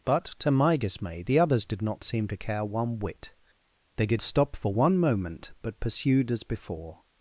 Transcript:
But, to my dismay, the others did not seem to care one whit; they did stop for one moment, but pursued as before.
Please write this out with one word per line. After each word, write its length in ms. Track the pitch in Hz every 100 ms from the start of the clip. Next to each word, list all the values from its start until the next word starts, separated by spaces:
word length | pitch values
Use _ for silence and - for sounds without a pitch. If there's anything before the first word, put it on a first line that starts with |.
But, 220 | - 151 - -
to 120 | 147
my 260 | 135 151 160
dismay, 460 | 101 - 87 85
the 160 | 90 139
others 260 | 170 123
did 160 | - 98
not 220 | 107 104
seem 240 | - 113 104
to 80 | 98
care 280 | - 107
one 360 | 107 110 120 113
whit; 340 | 98 - - _ _ _ _ _ _ -
they 100 | 107
did 160 | 113
stop 340 | - 147 139
for 180 | - 104
one 240 | 101 151 190
moment, 560 | 165 107 90 80 - -
but 200 | 113 -
pursued 500 | 117 - 139 131 120
as 120 | 117
before. 600 | - 113 - 82 80 80 _ _